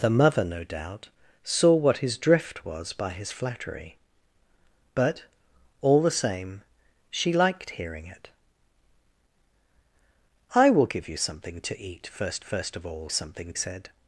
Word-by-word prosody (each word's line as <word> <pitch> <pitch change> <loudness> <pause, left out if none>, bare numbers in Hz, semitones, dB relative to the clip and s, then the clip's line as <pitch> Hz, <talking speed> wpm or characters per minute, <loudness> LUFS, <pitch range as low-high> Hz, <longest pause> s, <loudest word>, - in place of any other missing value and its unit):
The 115 - +4
mother, 140 +4 +5
no 85 -1 -7
doubt, 85 +4 -11 0.3
saw 170 -1 +6
what 145 -4 +3
his 130 -4 -2
drift 160 +4 +3
was 80 +2 -8
by 95 -2 -6
his 95 +2 -8
flattery,, 125 -1 -9 1.0
but, - - 0 0.6
all 140 +2 +7
the 165 -1 +2
same, 95 -4 -4 0.5
she 175 - 0
liked 185 +2 +1
hearing 80 -1 -9
it..' 90 -1 -19 2.2
I 265 +3 +9
will - - +5
give - - -7
you - - -10
something 85 +2 -4
to - - -6
eat 90 -4 -13
first - - -6
first - - -6
of - - -10
all,' 80 -2 -10
something 85 +2 -4
said. 90 +1 -5
95 Hz, 140 wpm, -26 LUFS, -, 2.2 s, I